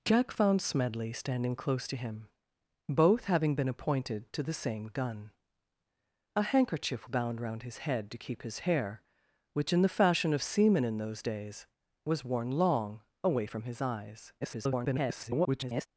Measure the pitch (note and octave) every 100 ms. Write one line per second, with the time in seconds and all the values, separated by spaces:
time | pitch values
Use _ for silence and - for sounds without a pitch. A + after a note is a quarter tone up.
0 | - A3+ B3+ - G3+ G3 - C#3 B2 A2+
1 | A2+ A#2 - B2+ B2 B2 - B2+ - C3
2 | A#2+ A2 G#2+ _ _ _ _ _ - C#3+
3 | E3 A#3 - F3 D#3 C#3+ C3 - - C#3
4 | - G#2+ - - C#3 - C3 A2 G#2+ C3+
5 | B2+ A2 G#2+ _ _ _ _ _ _ _
6 | _ _ _ G#3 G3+ C4+ B3 D#3+ - A#2+
7 | - B2+ A#2+ A2+ A2+ A2 A#2+ - D#3 B2
8 | G#2 - - A#2 A#2 - F3+ D#3+ G2+ A2
9 | _ _ _ _ _ D3 D3 F3 F#3+ -
10 | F#3 E3+ E3 C#3+ - - A3 F#3 A#2+ A2
11 | A2 A2 B2 G#2+ G#2 G2+ - _ _ _
12 | - D#3 B2+ B2 A#2+ C#3 F#3 C3 G#2 G#2+
13 | _ _ F#3 C3 G#2+ A#2 A#2 A#2+ C3 A2
14 | G#2+ G#2+ - _ C3 A#2 C3+ B2+ A#2+ C3
15 | C3 - - B2 F3 C3 B2+ A#2+ -